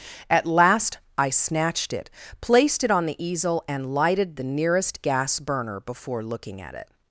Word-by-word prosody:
At - - +4
last 175 +7 +4 0.2
I 140 0 +2
snatched 160 +4 0
it, - - -8 0.3
placed 250 +4 +4
it 245 - +2
on 180 -4 +3
the 155 +1 -6
easel 170 -1 -2
and 135 -2 -6
lighted 170 +4 +1
the 130 - -8
nearest 165 +8 -1
gas 135 -1 0
burner 130 -9 -5
before 125 +1 -8
looking 110 -4 -10
at - - -14
it. - - -14
155 Hz, 170 wpm, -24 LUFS, 130-175 Hz, 0.3 s, At